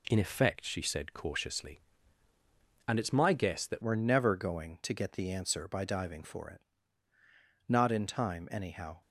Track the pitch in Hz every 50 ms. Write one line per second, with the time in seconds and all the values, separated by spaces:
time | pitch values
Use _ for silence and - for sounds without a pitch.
0 | _ - 117 110 95 - - - 139 113 - - - - - - - - - 76
1 | 71 - _ - - 80 73 - - - - - - 71 76 - _ _ _ _
2 | _ _ _ _ _ _ _ _ _ _ _ _ _ _ _ _ _ - 113 113
3 | 110 - - 131 160 190 180 127 107 95 - - - - - - 113 113 113 110
4 | 113 117 127 135 123 110 95 92 - 92 87 82 80 82 82 - - - 113 -
5 | 101 - - - 95 92 92 95 90 - - 78 80 90 - 95 98 95 104 92
6 | 92 85 78 78 - - - - 78 - - - _ _ _ _ _ _ _ _
7 | _ _ _ _ _ _ _ - _ _ _ _ _ - 123 120 123 117 113 107
8 | 104 92 - - 120 101 87 85 85 - - 107 95 87 85 - 87 78 78 -
9 | _ _